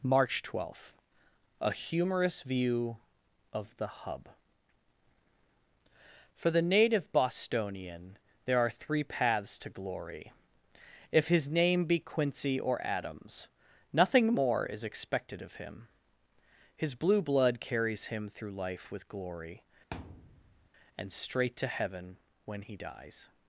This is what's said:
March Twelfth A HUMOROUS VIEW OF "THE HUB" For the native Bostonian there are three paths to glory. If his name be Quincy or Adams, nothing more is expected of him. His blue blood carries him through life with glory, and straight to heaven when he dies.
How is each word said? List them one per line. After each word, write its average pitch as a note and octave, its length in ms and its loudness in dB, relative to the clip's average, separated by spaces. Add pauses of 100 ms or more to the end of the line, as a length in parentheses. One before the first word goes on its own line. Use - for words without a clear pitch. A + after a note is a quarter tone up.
March C3 380 4
Twelfth - 520 -8 (680)
A A2 80 2
HUMOROUS F3+ 720 0
VIEW A#2+ 560 0 (560)
OF G#2+ 240 -6
"THE G#2 100 -2
HUB" - 420 -10 (2000)
For - 160 -2
the E3 140 4
native G3+ 480 4
Bostonian G2 1040 -2 (300)
there B2+ 100 2
are A#2+ 140 4
three D3+ 320 -2
paths A2+ 560 0
to - 100 -8
glory. F2+ 640 -8 (760)
If D#3 160 6
his D#3 240 4
name F3 340 4
be E3 140 4
Quincy C#3+ 600 0
or - 240 -2
Adams, - 640 -4 (460)
nothing A3 400 6
more B2 320 2
is A2 180 -6
expected - 600 -4
of F2+ 140 -14
him. E2+ 280 -12 (920)
His C#3 200 -2
blue G3 260 4
blood C3 380 4
carries A2+ 460 0
him G#2+ 220 -4
through G2+ 280 -8
life F#2 360 -6
with - 180 -10
glory, E2+ 520 -8 (1400)
and G2 160 -8
straight B2+ 440 0
to C3+ 100 -2
heaven F#2 500 -4 (260)
when G2+ 200 -8
he G#2 120 -12
dies. D2+ 560 -12 (180)